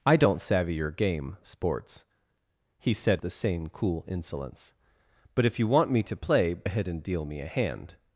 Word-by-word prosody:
"I 155 +4 +9
don't 145 -2 +5
savvy 85 -2 +1
your 80 -1 -2
game, 80 -7 -2
sports," - - -5 0.7
he - - +1
said - - +2
the - - -5
same 85 -3 -2
cool 85 -2 -2
insolence. 80 -8 -7 0.6
"But 125 - +5
if 115 0 0
you 110 - +3
want 145 +3 +5
me 115 -3 +4
to - - -6
play 85 +1 +2
ahead 100 -1 -2
and 80 -3 -5
deal 85 -3 -3
me 75 -1 -8
a 70 - -8
hand." - - -3
90 Hz, 185 wpm, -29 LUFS, 80-110 Hz, 0.7 s, I